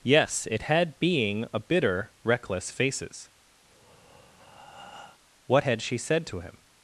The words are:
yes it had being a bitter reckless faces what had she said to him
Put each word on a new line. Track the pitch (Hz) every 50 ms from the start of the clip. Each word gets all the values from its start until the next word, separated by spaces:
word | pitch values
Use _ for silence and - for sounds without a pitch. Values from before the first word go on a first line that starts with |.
| -
yes | 117 135 156 127 - - - - -
it | 113 107 -
had | - 151 170 180 165 139 _
being | 160 170 180 143 110 101 101 107 117 - -
a | 107
bitter | - _ 165 180 147 107 92 90 107 - _ _ _
reckless | 110 120 120 - - 98 90 - -
faces | - - 123 135 - - 85 - - - - - _ _ _ _ _ _ _ _ - - - - - - - - - - - - - - - - - - - - - - - - - - - - - _ _ _ _ _ _
what | - 123 143
had | 143 143 117 110
she | - - 131
said | 120 - - 156 165 165
to | - - 90
him | 80 85 - - _ _ _ _